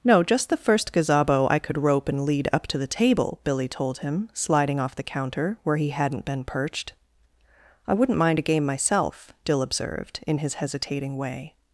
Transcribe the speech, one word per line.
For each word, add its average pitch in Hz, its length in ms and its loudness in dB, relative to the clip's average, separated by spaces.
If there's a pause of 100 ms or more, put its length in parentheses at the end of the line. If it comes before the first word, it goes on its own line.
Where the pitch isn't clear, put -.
"No 214 200 6
just 226 260 2
the 320 80 2
first - 360 2
gazabo 147 560 4
I 151 100 2
could 156 180 -4
rope 143 300 2
and 139 160 -2
lead 143 300 0
up - 140 -2
to 151 100 -4
the 135 100 -4
table," 226 560 2
Billy 135 240 0
told 131 300 -4
him, 165 360 -4
sliding 143 460 2
off 131 160 -4
the - 80 -8
counter 143 600 -4
where 151 120 2
he 147 140 0
hadn't 139 340 -2
been 135 220 -6
perched. - 480 -6 (920)
"I - 80 0
wouldn't 226 240 2
mind 160 220 4
a 156 40 -4
game 156 220 2
myself," - 680 -2 (100)
Dill 139 180 0
observed, - 640 -6
in 156 120 0
his 147 180 -4
hesitating 139 600 -6
way. 135 380 -10 (180)